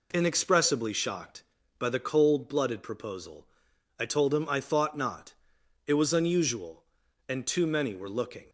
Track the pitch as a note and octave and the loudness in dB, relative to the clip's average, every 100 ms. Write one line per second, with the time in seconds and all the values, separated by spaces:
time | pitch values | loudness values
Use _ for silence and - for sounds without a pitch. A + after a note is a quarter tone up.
0 | _ F3 E3+ - - F3 D#3 C3 A2+ G2+ | _ 0 2 0 4 4 4 0 -2 -4
1 | A#2+ F#2+ E2 - _ _ _ _ B2 B2 | -4 -6 -10 -20 _ _ _ _ -2 -2
2 | - D#3 D3+ D3 A#2+ C#3+ C3 A2 - G#2 | 2 6 6 4 0 -2 0 -4 -8 -10
3 | G#2+ F#2+ E2+ D2+ - _ _ _ _ - | -8 -10 -12 -18 -20 _ _ _ _ -8
4 | A#2 D3 C#3 D3+ D#3 C#3 - D3+ D3+ D3 | -2 2 2 2 0 -4 0 0 0 -2
5 | B2+ E2 - _ _ _ _ _ - D3 | -6 -6 -16 _ _ _ _ _ 0 2
6 | D3 E3 E3+ F3 D#3 A2+ E2+ D#2 _ _ | 2 2 2 2 0 -4 -10 -16 _ _
7 | _ _ - C3 B2+ F3+ E3 D#3 C3+ F#2+ | _ _ -8 -6 -2 0 0 0 -2 -4
8 | G2 G#2+ A2+ G2+ - | -6 -4 -4 -8 -18